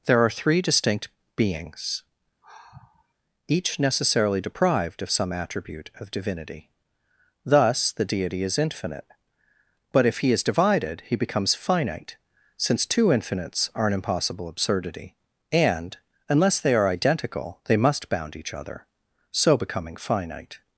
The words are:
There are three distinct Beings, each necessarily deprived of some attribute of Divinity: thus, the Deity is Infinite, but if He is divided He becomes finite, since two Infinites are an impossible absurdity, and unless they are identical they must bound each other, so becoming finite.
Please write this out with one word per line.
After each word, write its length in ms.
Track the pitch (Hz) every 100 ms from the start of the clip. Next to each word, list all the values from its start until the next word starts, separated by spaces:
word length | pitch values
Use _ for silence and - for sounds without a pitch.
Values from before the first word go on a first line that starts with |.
There 180 | - 120
are 60 | 113
three 320 | - 156 170
distinct 480 | 180 - 117 104 - _ _ -
Beings, 640 | 107 82 80 - - - _ _ _ _ - - - - - _ _ _ _ _ -
each 300 | 165 - -
necessarily 640 | 139 - - 120 104 98
deprived 600 | 92 - 185 135 85 -
of 80 | 92
some 220 | - 92
attribute 580 | 90 85 98 - 78 - -
of 100 | 104
Divinity: 640 | 104 98 87 78 78 _ _ _ _ _ _ _ _
thus, 460 | 135 147 117 127 -
the 140 | -
Deity 360 | 98 101 92 92
is 160 | 95 117
Infinite, 480 | 156 - 85 73 _ _ _ _ _ _ _ _ _
but 140 | 135
if 140 | 120 -
He 120 | 135
is 140 | 110
divided 580 | - - 196 196 78 85
He 120 | - 117
becomes 400 | 113 110 95 -
finite, 600 | - 180 120 78 - - _ _ _ -
since 300 | - 120 -
two 260 | - 220
Infinites 560 | 123 - 92 82 - -
are 140 | - 110
an 40 |
impossible 560 | 98 95 90 - 90 85
absurdity, 680 | 82 - 98 85 80 - _ _ _ _
and 480 | 160 143 82 85 - _ _ _
unless 320 | 147 190 -
they 140 | 147
are 140 | 117 98
identical 720 | 92 127 160 - - 73 -
they 120 | - 110
must 320 | 127 147 -
bound 280 | 90 78 -
each 180 | -
other, 320 | 76 73 - _ _ _ _ _
so 260 | - 170 139
becoming 380 | - - 82 85
finite. 640 | - 107 85 71 67 - _